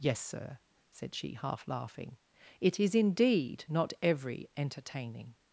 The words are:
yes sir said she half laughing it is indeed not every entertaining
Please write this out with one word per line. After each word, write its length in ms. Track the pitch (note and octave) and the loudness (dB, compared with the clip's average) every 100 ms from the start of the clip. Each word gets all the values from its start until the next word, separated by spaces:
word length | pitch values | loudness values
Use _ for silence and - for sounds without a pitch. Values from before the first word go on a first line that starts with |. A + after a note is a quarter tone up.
yes 160 | C3 A#2+ | 0 0
sir 380 | - - - B2+ _ _ _ | -6 -10 -10 -12 _ _ _
said 240 | - - | -12 -10
she 200 | - - | -8 -8
half 340 | - C#3 - - | -6 -6 -6 -6
laughing 500 | B2+ B2 - - - _ _ - - | -6 -6 -10 -14 -14 _ _ -20 0
it 180 | F#3 - | 0 4
is 160 | G3+ | 4
indeed 680 | A3 G#3 F3 B3 G#3 B2 - - | 6 4 6 6 6 0 -8 -2
not 260 | D#3 D#3 - | 0 0 2
every 460 | E3+ D3 C3 A#2 - | 2 2 -2 -8 -8
entertaining 800 | - C#3+ - - C#3 A#2+ A#2 A#2 A#2 _ | -4 -4 -4 -10 -8 -8 -10 -14 -18 _